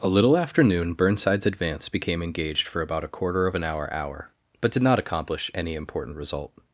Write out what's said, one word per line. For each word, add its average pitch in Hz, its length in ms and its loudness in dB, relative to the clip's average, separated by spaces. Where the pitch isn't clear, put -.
A - 40 0
little 104 280 6
after 170 280 4
noon 87 300 4
Burnside's 98 520 2
advance 85 420 -2
became 85 360 -2
engaged 80 420 -4
for - 160 -6
about 80 220 -4
a 78 100 -12
quarter 92 320 0
of 92 100 -2
an 85 100 -2
hour 78 280 -4
hour, 73 380 -6
but 120 100 2
did 131 100 2
not 127 160 6
accomplish - 560 -4
any 82 200 -4
important 76 420 -8
result. 73 380 -6